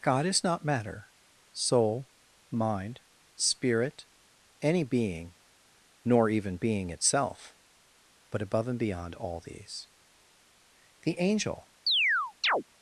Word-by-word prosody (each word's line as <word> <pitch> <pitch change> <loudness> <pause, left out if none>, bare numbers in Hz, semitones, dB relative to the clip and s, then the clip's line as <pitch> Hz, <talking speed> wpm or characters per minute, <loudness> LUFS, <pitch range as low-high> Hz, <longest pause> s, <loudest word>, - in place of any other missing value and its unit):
God 130 +4 +2
is 190 0 +3
not 170 -3 -1
matter 105 -9 -4 0.4
soul, 120 +1 +2 0.4
mind, 110 0 -3 0.3
spirit, 125 +3 +1 0.6
any 160 +4 +2
being, 95 - -3 0.7
nor 120 -1 +5
even 105 -4 -2
being 100 -3 -2
itself, 80 -4 +1 0.8
but 105 - -4
above 110 +3 -2
and 125 -1 -4
beyond 90 -7 -4
all 85 -2 -8
these. - - -13 1.2
The 160 +2 -2
Angel 205 +4 -1
115 Hz, 100 wpm, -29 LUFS, 100-130 Hz, 1.2 s, nor